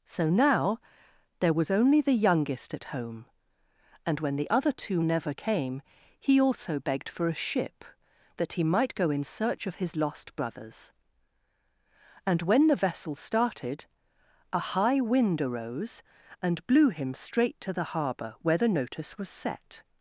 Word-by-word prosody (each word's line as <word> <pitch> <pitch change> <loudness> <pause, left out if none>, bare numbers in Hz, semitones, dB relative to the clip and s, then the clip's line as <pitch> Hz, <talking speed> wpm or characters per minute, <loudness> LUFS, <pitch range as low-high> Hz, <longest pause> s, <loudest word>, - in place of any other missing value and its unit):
So 165 -3 -1
now 230 - +4 0.6
there 170 -3 +4
was 165 +2 0
only 260 +9 +6
the 280 -1 +2
youngest 165 - +2
at - - -7
home, 115 -4 -8 0.8
and 155 -3 0
when 145 -3 -2
the 145 +1 -3
other 265 +7 +3
two 190 -9 -2
never 165 -3 0
came 140 -8 -2 0.4
he 270 -1 +5
also 245 - +1
begged 135 -2 -3
for 170 -1 -2
a 165 - -2
ship - - -3 0.5
that 170 -1 -2
he 170 - 0
might 195 +11 +2
go 175 -5 +1
in 145 -1 -1
search 220 +8 -2
of 180 - -5
his 180 -5 -5
lost 155 -1 -4
brothers. 115 -6 -8 1.3
And 175 -3 +2
when 240 - +6
the 300 - +6
vessel 170 - -2
started 230 +10 -2 0.7
a - - +2
high 235 +8 +2
wind 225 -9 +2
arose, 125 - -4 0.4
and 175 -2 -1
blew 290 +2 +7
him 140 - -5
straight 235 - -1
to 190 - -4
the 175 -1 -2
harbour 130 -8 -4
where 165 0 +3
the 235 +6 +3
notice 150 - -3
was 200 -3 -5
set. - - -7
170 Hz, 160 wpm, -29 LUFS, 145-225 Hz, 1.3 s, blew